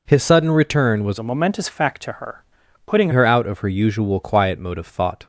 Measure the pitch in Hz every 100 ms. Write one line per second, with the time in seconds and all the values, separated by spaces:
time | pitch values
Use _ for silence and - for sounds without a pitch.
0 | - 143 - 165 160 156 151 151 127 107
1 | 101 98 113 131 175 208 185 - 147 -
2 | - - 117 - _ _ _ _ - 214
3 | 190 127 117 120 104 101 101 95 107 104
4 | 104 95 - 104 95 87 90 85 85 -
5 | 90 85